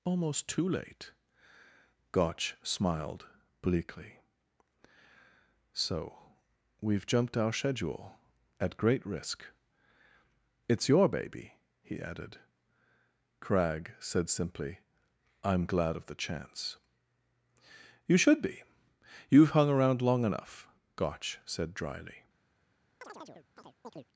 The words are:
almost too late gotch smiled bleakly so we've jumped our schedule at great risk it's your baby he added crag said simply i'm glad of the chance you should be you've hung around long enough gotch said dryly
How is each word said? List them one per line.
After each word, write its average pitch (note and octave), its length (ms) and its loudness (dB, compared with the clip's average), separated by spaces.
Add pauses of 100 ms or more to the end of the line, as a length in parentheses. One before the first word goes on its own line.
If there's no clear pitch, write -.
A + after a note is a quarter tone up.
almost F3 440 -2
too E3 200 0
late - 440 -6 (1000)
gotch - 520 0
smiled - 640 -4 (340)
bleakly - 580 -2 (1500)
so - 440 -6 (640)
we've G#2 240 0
jumped A#2+ 320 0
our A2 160 0
schedule G#2 640 -4 (420)
at F#2 180 -4
great A#2 280 2
risk - 400 -8 (1200)
it's - 220 0
your E3 200 6
baby B1+ 480 -8 (260)
he - 160 -8
added E2+ 400 -12 (1000)
crag E2+ 600 0
said F2 300 -2
simply E2+ 500 -6 (640)
i'm F#2 220 2
glad E2 320 0
of E2 100 -14
the D2+ 100 -12
chance - 640 -10 (1300)
you F3 120 6
should D4+ 240 6
be - 220 -8 (680)
you've C#3+ 220 10
hung D3 180 6
around C3 320 4
long B2 220 4
enough - 440 -4 (280)
gotch - 500 -4
said E2+ 280 -6
dryly E2+ 500 -10 (1900)